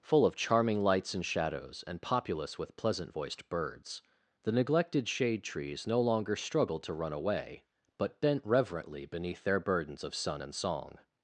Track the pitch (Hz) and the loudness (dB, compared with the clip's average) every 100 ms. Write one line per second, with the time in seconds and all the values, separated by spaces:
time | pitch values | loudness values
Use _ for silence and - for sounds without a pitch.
0 | - 156 101 - - 117 113 104 101 95 | 6 6 6 4 4 4 4 4 4 4
1 | - 95 85 87 80 73 67 - - 87 | 2 -4 -2 0 0 -2 -10 -14 -10 -10
2 | - 123 - 80 73 - 80 - 113 95 | -2 -2 0 -4 -4 -6 -10 -2 -2 -2
3 | 85 78 69 - - 85 73 73 - - | -6 -6 -6 -8 -6 -4 -4 -8 -14 -14
4 | _ _ _ _ - 117 127 160 170 147 | _ _ _ _ 0 0 2 2 2 -2
5 | 113 - 123 110 - 80 71 73 110 117 | -2 0 0 0 -4 -6 -6 -6 0 2
6 | 120 110 101 104 - 156 120 80 - 80 | 4 2 0 -4 0 0 2 0 -4 -4
7 | 80 73 87 92 62 55 _ _ _ - | -4 -2 -2 -2 -4 -14 _ _ _ -4
8 | 98 - 147 143 104 123 113 85 - 73 | -4 0 0 0 2 2 2 -4 -8 -10
9 | 71 85 87 87 - 98 92 90 76 71 | -8 -6 -4 -2 0 2 2 0 0 -8
10 | 76 - - 73 69 - 95 76 65 - | -8 -4 -4 -4 -6 -4 -2 -2 -6 -18
11 | _ _ | _ _